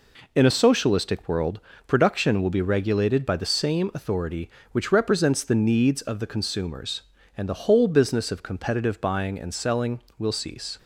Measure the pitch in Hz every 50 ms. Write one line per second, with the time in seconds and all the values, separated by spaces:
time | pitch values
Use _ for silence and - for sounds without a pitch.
0 | _ _ _ - - _ _ 147 131 131 - - - 240 247 - - 131 101 90
1 | - - 98 - - - 85 82 80 82 98 - _ - - - _ - - 123
2 | 151 202 - - - 147 110 98 92 92 87 98 90 92 101 98 95 110 107 101
3 | 101 104 127 135 135 - 92 85 90 - - - - 147 156 170 185 196 - 143
4 | - - 101 90 87 80 85 82 85 - - - - _ _ 120 - - 190 214
5 | 226 - 226 165 165 143 135 - - - 123 110 107 113 117 113 120 131 139 -
6 | - - 117 101 110 - - 110 101 - - 104 92 85 71 62 - - - -
7 | _ _ _ _ _ _ _ - 98 92 95 - - - 208 233 247 202 160 147
8 | 127 - 131 117 - - 95 - - - 95 90 - - 117 120 113 117 104 -
9 | - 95 95 98 95 98 98 - - 87 - - - 123 120 120 120 120 120 120
10 | _ _ _ - 110 107 107 - - 98 95 - - - - - _